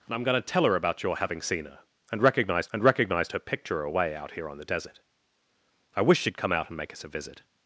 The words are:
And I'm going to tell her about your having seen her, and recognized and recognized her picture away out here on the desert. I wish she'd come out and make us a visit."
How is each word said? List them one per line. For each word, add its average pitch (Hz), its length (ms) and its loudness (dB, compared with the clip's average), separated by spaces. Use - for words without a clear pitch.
And 113 100 -4
I'm 120 80 -4
going 127 180 2
to - 40 -14
tell - 200 2
her 107 100 6
about 85 280 0
your 90 140 0
having 82 240 -2
seen 80 240 -4
her, 71 140 -16
and 110 100 -2
recognized 101 520 4
and 107 100 -2
recognized 95 500 2
her 95 80 -2
picture - 420 -4
away 78 340 0
out 73 160 -10
here 82 160 -10
on 73 100 -12
the 76 60 -14
desert. - 360 -6
I 98 60 2
wish 156 180 6
she'd - 180 -4
come 95 140 0
out 82 160 0
and 82 80 -10
make 78 160 -8
us - 120 -16
a 80 40 -14
visit." 73 340 -10